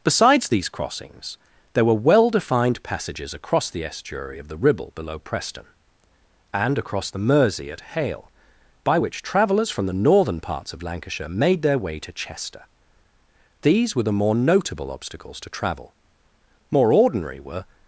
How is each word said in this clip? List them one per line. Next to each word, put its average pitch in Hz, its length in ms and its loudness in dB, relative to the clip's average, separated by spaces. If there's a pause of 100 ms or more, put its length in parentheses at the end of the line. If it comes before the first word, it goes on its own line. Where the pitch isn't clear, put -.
Besides 247 460 4
these 92 220 0
crossings, - 640 -10 (380)
there 120 100 4
were 113 240 4
well 226 220 6
defined 127 520 0
passages 76 520 -8
across - 340 -2
the 82 160 -6
estuary 69 540 -10
of 76 100 -16
the 87 80 -10
Ribble 107 380 2
below 78 240 -8
Preston - 480 -10 (880)
and 117 260 0
across 101 320 -6
the - 80 -8
Mersey 107 520 2
at 78 120 -14 (100)
Hale, 123 400 -6 (500)
by 156 160 2
which 120 240 -2
travellers 202 500 0
from 98 160 -2
the 92 60 -2
northern 107 480 4
parts - 320 -8
of 80 120 -12
Lancashire 85 440 -8
made 147 340 2
their 143 140 2
way 82 220 -4
to - 140 -14
Chester. - 500 -12 (1000)
These 214 320 2
were 110 100 0
the 107 80 0
more 104 240 2
notable 123 540 0
obstacles - 500 -14
to - 100 -14
travel. 80 440 -6 (760)
More 127 220 4
ordinary 104 480 2
were 76 240 -8 (240)